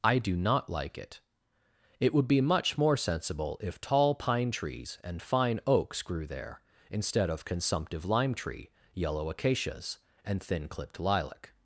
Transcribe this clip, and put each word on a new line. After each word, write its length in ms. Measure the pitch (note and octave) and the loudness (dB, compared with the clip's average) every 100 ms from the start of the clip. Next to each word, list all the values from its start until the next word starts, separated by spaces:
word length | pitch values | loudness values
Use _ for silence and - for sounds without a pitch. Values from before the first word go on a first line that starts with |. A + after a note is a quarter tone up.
I 160 | A2 B2+ | 4 2
do 160 | G#2+ | 2
not 340 | F2+ F#2+ C3+ - | 2 2 2 0
like 280 | E2 C2+ - | -6 -6 -8
it. 240 | - - _ _ _ _ _ _ _ _ | -14 -16 _ _ _ _ _ _ _ _
It 140 | B2+ | 4
would 140 | D3+ B2+ | 4 6
be 140 | C#3 | 4
much 360 | C#3 F3+ - - | 6 2 0 2
more 200 | D3+ C#3 | 2 2
sensible 600 | - E2+ - D2+ D2+ C#2+ | 0 -2 -2 -4 -4 -4
if 180 | F#2 - | -6 -8
tall 360 | - C#3 C#3+ | 0 4 4
pine 340 | C#3 - A#2+ B2 | 2 0 0 0
trees 480 | A2 D#2 B1 A#1+ - | -2 -6 -6 -12 -12
and 180 | F2+ E2+ | -8 -8
fine 380 | - B2+ B2 A2+ - | 0 2 2 0 4
oaks 340 | C3+ - - | 4 2 -8
grew 240 | - E2+ | -4 -6
there 360 | D2+ C2 - - _ _ _ | -4 -8 -8 -14 _ _ _
instead 400 | G#2+ G2+ A2+ F2+ | -4 0 0 0
of 160 | D#2+ | -2
consumptive 600 | - F2 - F2 D#2 E2 | -4 -4 -2 -2 -4 -6
lime 280 | F2 A2 C3+ | 0 0 0
tree, 360 | A#2+ - A#1+ - _ _ | -2 -6 -10 -14 _ _
yellow 360 | - D#2+ D2+ D#2 | -4 -2 -2 -4
acacias 720 | D#2 C3 C3 - - - - _ _ | -2 0 0 -2 -6 -12 -12 _ _
and 160 | - G2 | -4 -4
thin 260 | - E2+ D2+ | -2 -4 -4
clipped 320 | - C#2+ - | -8 -10 -4
lilac. 540 | F2+ G2 D2 - - _ | 0 0 -2 -10 -20 _